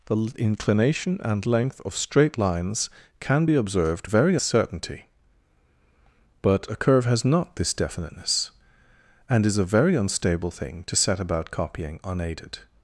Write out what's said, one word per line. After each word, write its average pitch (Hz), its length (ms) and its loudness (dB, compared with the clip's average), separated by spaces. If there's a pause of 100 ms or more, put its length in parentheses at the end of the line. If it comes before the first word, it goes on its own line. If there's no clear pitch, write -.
The 110 320 -2
inclination 113 840 0
and 104 220 -2
length 120 400 0
of 95 100 -6
straight - 420 2
lines 95 520 0 (300)
can 151 260 2
be 160 120 4
observed 95 520 0
very 127 360 4
certainty. - 680 -2 (1400)
But 95 280 2
a 110 60 -6
curve 131 300 4
has 120 180 0
not 131 320 0
this - 180 -2
definiteness, - 760 -6 (760)
and 110 180 4
is 104 120 2
a 98 60 2
very 117 320 2
unstable 90 540 -2
thing 85 340 -12
to - 120 -6
set 95 240 0
about 82 300 -4
copying 78 540 -8
unaided. 85 560 -8 (240)